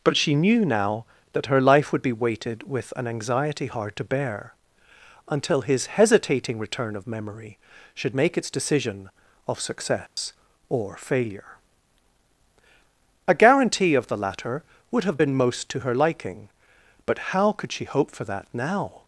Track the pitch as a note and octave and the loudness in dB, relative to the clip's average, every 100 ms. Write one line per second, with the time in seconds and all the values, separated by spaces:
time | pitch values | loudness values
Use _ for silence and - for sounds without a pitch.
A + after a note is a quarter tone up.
0 | - D3 - C#3+ F#3 A#3+ F#3 A2 G2+ A2 | 2 2 2 4 4 4 2 2 0 -4
1 | - _ _ - C#3+ C3+ C3 C#3+ D3 D#3+ | -10 _ _ -6 2 4 8 6 6 -2
2 | C3+ A2+ A#2+ G#2+ A#2+ A2+ - C3 - - | -2 0 -2 -2 -6 -8 -6 -8 -6 -8
3 | A#2+ A#2 G#2 B2 D3+ - C3+ A#2+ G#2 - | -6 -6 -2 0 0 -4 -6 -6 -6 -8
4 | G#2+ C3+ C#3 G#2 - _ _ _ _ - | -4 -2 -2 -8 -12 _ _ _ _ -20
5 | - - - D3 - D3 A#2+ C3 - - | -20 -20 -4 -4 0 0 2 0 0 4
6 | A3 G#3+ - C3+ - A2+ G#2+ - A2+ G#2 | 6 6 2 -2 -2 -8 -8 -6 -6 -6
7 | F#2+ A2 G#2+ G#2 A2 G2+ _ - - - | -8 -8 -8 -12 -16 -20 _ -20 -20 -6
8 | C3+ C3 E3+ - - C3+ - D3 A#2 G2 | -4 0 0 0 -6 -6 0 0 0 -8
9 | F#2+ _ _ _ - A#2+ - - - A2 | -16 _ _ _ -8 -6 -6 -8 -2 -4
10 | - - - _ _ _ _ C3 G2 E2+ | -4 -10 -10 _ _ _ _ -4 -4 -10
11 | - C3+ A#2 G2 - - _ _ _ _ | -2 -2 -2 -8 -18 -20 _ _ _ _
12 | _ _ _ _ _ _ _ _ _ _ | _ _ _ _ _ _ _ _ _ _
13 | _ _ - F3+ A3 C4+ A#3+ - F#3 C3+ | _ _ 0 8 8 8 4 2 2 2
14 | - A2 G2 F#2 A#2+ C3+ _ _ _ B3 | 0 -4 -4 -4 -8 -8 _ _ _ -2
15 | F#3+ D3 D3 C3+ B2 - - C3 B2 A#2+ | 0 0 2 4 2 0 -8 -6 -2 2
16 | D#3+ D#3+ G2 F2+ G2+ _ _ _ _ _ | 2 0 -10 -12 -18 _ _ _ _ _
17 | - A#2 - F#3 G#3 G3+ - - - C#3 | -4 -4 -2 2 2 0 -8 -8 -2 0
18 | C#3+ - A2+ G2 - A#2 C3+ G3 C#3 - | 0 -4 -8 -8 -8 -6 -4 -4 -6 -10